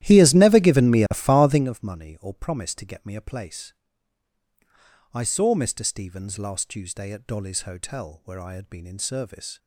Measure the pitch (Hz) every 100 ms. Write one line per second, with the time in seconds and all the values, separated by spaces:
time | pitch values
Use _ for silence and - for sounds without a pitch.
0 | - 202 160 170 208 220 180 139 123 117
1 | 104 - - 139 143 147 127 113 101 85
2 | 78 78 95 - - 147 87 - 90 95
3 | 101 104 - 131 90 - - _ _ _
4 | _ _ _ _ _ _ _ _ _ _
5 | _ 120 120 - 220 214 120 - 107 -
6 | 95 92 98 98 101 95 - 107 90 -
7 | 101 104 - 107 95 92 - 90 - 139
8 | 85 85 - 92 90 92 98 87 87 98
9 | - 131 117 - - -